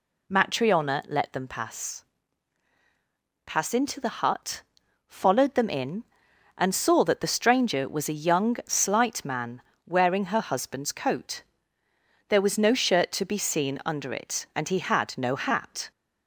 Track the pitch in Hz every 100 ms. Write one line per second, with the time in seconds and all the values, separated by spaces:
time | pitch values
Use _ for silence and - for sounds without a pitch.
0 | _ _ _ 190 196 - 226 175 147 143
1 | - 143 - 131 127 - 113 - - -
2 | _ _ _ _ _ _ _ _ _ _
3 | _ _ _ _ - 156 156 240 277 -
4 | 233 - 135 - - - _ _ _ _
5 | _ - 190 208 277 254 226 139 131 190
6 | - _ _ _ _ - 185 180 - 339
7 | 170 - 165 - 233 254 240 135 135 151
8 | 147 151 160 170 220 240 - - - 160
9 | 214 - 143 127 120 123 _ _ - 180
10 | 180 190 185 220 - 131 - 135 143 -
11 | - 151 - - _ _ _ _ _ _
12 | _ _ _ 208 196 214 208 254 - 180
13 | - - 185 208 - 160 135 135 - 151
14 | 139 - - - - - 160 185 - 165
15 | 107 - 123 135 - 160 - - - _
16 | _ _